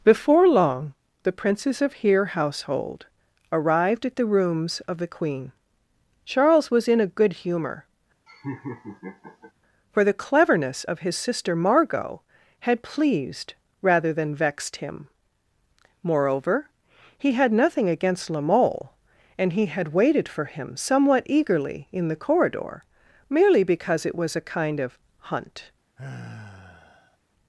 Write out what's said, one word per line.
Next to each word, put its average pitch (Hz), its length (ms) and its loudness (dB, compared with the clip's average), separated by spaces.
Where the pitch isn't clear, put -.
Before 294 440 6
long 147 480 2
the 190 100 0
princes 208 480 -2
of 277 140 0
here 196 320 2
household 147 800 -6
arrived 165 520 0
at 254 120 -6
the 247 100 0
rooms 175 640 0
of 180 100 -6
the 170 100 -6
queen. 135 440 -6
Charles 302 460 4
was 233 160 2
in 233 120 4
a 214 60 2
good 196 280 0
humor, 170 520 -6
for 208 140 2
the 202 80 2
cleverness 208 720 0
of - 160 -8
his 170 180 -6
sister 190 400 -4
Margot 190 640 0
had 240 220 -2
pleased - 720 -4
rather 170 320 2
than 151 220 -2
vexed 147 420 -4
him. 147 320 -12
Moreover, 156 680 0
he 277 160 0
had 247 200 2
nothing 240 360 2
against 180 400 -2
La 156 140 -4
Mole, 185 500 0
and 185 160 0
he 214 120 0
had 156 280 -6
waited 247 340 2
for 151 160 -6
him 135 320 -12
somewhat 277 480 2
eagerly 170 680 -2
in 175 180 -4
the 156 80 -4
corridor - 680 -2
merely 320 320 6
because 175 440 0
it - 80 -4
was 170 200 -4
a 165 60 -2
kind 151 400 -4
of 127 180 -6
hunt. - 520 -10